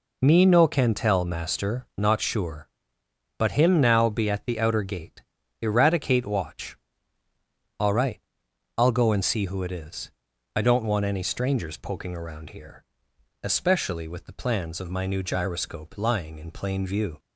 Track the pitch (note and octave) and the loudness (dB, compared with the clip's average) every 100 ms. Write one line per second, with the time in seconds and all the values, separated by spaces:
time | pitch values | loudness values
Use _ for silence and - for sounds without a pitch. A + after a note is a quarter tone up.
0 | _ _ C3+ E3+ F#3 F3 D#3+ - B2 A2 | _ _ 6 6 8 8 6 4 2 2
1 | A2+ F#2+ F2 E2 E2 - G2+ B2 - - | 2 2 0 -4 -4 -4 -2 -4 -6 -2
2 | G#2 A2 - A2 E2+ D2+ - _ _ _ | 2 2 0 -2 -4 -6 -16 _ _ _
3 | _ _ _ _ A2 - E3+ F3 B2 A2+ | _ _ _ _ -2 2 4 4 4 4
4 | A#2 G#2+ G#2 G#2 - A2+ A2+ A2 G2+ F#2 | 2 0 -2 -2 -4 0 0 0 -2 -6
5 | D#2+ - _ _ _ _ A2+ G#2+ C#3+ D#3+ | -8 -20 _ _ _ _ 0 4 4 2
6 | - B2 A#2+ G2+ E2+ - - - _ _ | 0 0 2 -4 -4 -10 -14 -16 _ _
7 | _ _ _ _ _ _ _ _ G#2 G#2 | _ _ _ _ _ _ _ _ 0 2
8 | C3 G#2 _ _ _ _ _ - B2 A#2 | 0 -4 _ _ _ _ _ 2 2 4
9 | A#2 G2+ - A2 F#2+ F#2+ F2+ F2+ D#2 - | 2 2 0 -2 -2 -4 -6 -6 -10 -14
10 | - _ _ _ _ G#2+ A2 B2 A2 G#2 | -16 _ _ _ _ -2 2 2 2 0
11 | G2+ G2 F2+ - B2+ C3+ E2 - - F#2 | 0 0 -4 -4 -2 -2 -4 -8 -8 -6
12 | F2+ F2 E2 D#2 D#2+ E2 D2 - _ _ | -6 -8 -8 -10 -14 -14 -18 -20 _ _
13 | _ _ _ _ - - F3+ F#3 - E2+ | _ _ _ _ -4 -2 0 0 -2 -6
14 | D#2+ E2+ - - B2+ G#2+ E2 - F2+ F#2 | -6 -10 -12 -8 -4 -2 -4 -6 -6 -4
15 | F#2+ F#2+ F#2 F#2 F2+ E2+ - D#2 D#2 - | -2 -2 -2 -2 -2 -4 -8 -10 -12 -4
16 | A2 A2 D#2+ D#2 E2 - G2 F#2+ F#2 G2+ | -2 -2 -4 -10 -10 -6 -4 -2 -2 -2
17 | G2+ D#2 _ | -4 -6 _